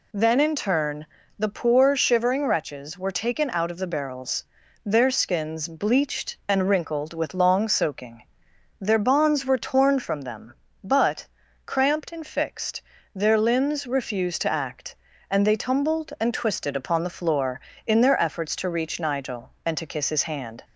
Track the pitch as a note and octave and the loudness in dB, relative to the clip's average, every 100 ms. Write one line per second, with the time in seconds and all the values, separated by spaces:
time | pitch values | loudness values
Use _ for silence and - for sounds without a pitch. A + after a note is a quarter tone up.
0 | _ G3+ A3+ B3 D4+ D4+ G3+ E3 D3+ D3+ | _ 0 2 4 2 0 0 0 0 -4
1 | D#3 _ _ - G#3 - A#3+ B3 C4+ C4+ | -12 _ _ -4 -4 0 4 6 6 4
2 | - A#3 A#3+ C4+ C#4 E3+ - C#3+ C#3+ F#3 | 2 2 2 0 0 0 -2 -12 -12 -6
3 | F#3+ F#3 A3+ B3 C#4+ F3 E3+ F3 F#3 D3+ | -4 -2 -4 -2 -2 0 -2 -2 -4 -2
4 | C#3 B2+ B2+ - - _ _ _ G3+ A3 | -4 -8 -6 -8 -10 _ _ _ 0 2
5 | C4 B3+ - E3 D#3 D#3+ D3+ D#3+ G#3+ C4 | 2 0 -2 -2 -2 -6 -8 -4 0 2
6 | C#4+ - - - - G3 F#3 G3 E3 D3 | 0 -6 -8 -10 -2 0 2 2 0 -4
7 | D#3 E3 D#3+ F#3 F3+ F#3+ A3 - D#3+ - | -4 -4 -4 2 4 4 2 0 -2 -2
8 | A#2+ A#2 _ _ _ _ _ _ G3 A3 | -14 -16 _ _ _ _ _ _ 2 2
9 | G#3 C#4+ D4+ D4 B3+ B3+ - C4 C4+ C#4 | 4 4 4 2 2 0 2 4 4 2
10 | - D3+ C3 A2 A2 - _ _ F#3+ C4+ | 0 -4 -4 -8 -12 -20 _ _ 0 2
11 | F3 D#3+ - _ _ _ - - C4+ D#4 | 2 0 -14 _ _ _ -6 0 2 0
12 | - E4 D4+ - C#3+ - - - _ - | -4 -10 -6 -4 -4 -4 -10 -10 _ -20
13 | _ F#3 G#3 A3 A3 B3 C#4+ D4 B3+ B3+ | _ -2 2 4 4 2 0 -2 -2 -2
14 | - G3 F3+ - - D3+ C3 - - - | -2 -2 -2 -2 -2 -2 -4 -8 -18 -18
15 | _ _ _ G3+ G3+ G#3+ - C4 C#4+ D#4+ | _ _ _ 2 4 2 0 0 2 0
16 | D#4 - A#3 A3+ A3 - C#3+ C3+ - E3 | -4 -4 -2 0 -4 -2 -4 -6 0 0
17 | E3+ - E3+ D3 C3 B2+ - - - A3 | 0 -2 0 0 0 -4 -14 -12 0 4
18 | B3+ C#4 E3 - D#3+ - F#3 E3+ D#3+ - | 4 4 0 -2 -6 -4 -2 -2 -4 -4
19 | D#3+ C#3+ C#3 A#2+ - _ E3+ D#3+ D#3+ D#3 | -2 -2 -4 -10 -10 _ -4 -4 -4 -4
20 | - D3+ - D3 A#2+ A2+ - | -2 -2 -2 -6 -6 -10 -18